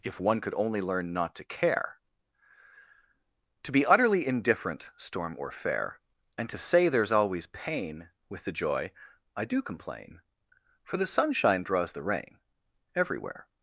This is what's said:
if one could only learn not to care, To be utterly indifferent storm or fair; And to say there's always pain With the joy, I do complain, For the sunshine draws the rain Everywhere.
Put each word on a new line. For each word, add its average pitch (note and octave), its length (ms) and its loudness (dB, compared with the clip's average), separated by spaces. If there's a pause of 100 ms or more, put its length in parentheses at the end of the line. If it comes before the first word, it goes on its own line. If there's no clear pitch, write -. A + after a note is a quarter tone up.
if - 160 -8
one G#2+ 220 2
could G2+ 140 -4
only G#2+ 260 0
learn F2+ 320 -2
not F2 220 -2
to - 80 -14
care, - 580 -2 (1600)
To - 100 -8
be C3+ 120 6
utterly G3+ 400 4
indifferent A2+ 720 0
storm E2+ 420 -6
or C2+ 140 -8
fair; G#1 480 -4 (380)
And A#2 120 -6
to - 80 -4
say F3 300 4
there's A2+ 240 2
always G2+ 360 2
pain E2+ 640 -8 (200)
With F#2+ 160 -10
the F#2+ 80 -2
joy, D#2 400 -2 (420)
I G#2 80 -4
do B3 180 -2
complain, D#2+ 600 -12 (640)
For - 120 -6
the F#3 100 0
sunshine A#2 580 2
draws F2+ 280 0
the C#2+ 100 -10
rain F2 380 -4 (560)
Everywhere. A1+ 540 -4 (140)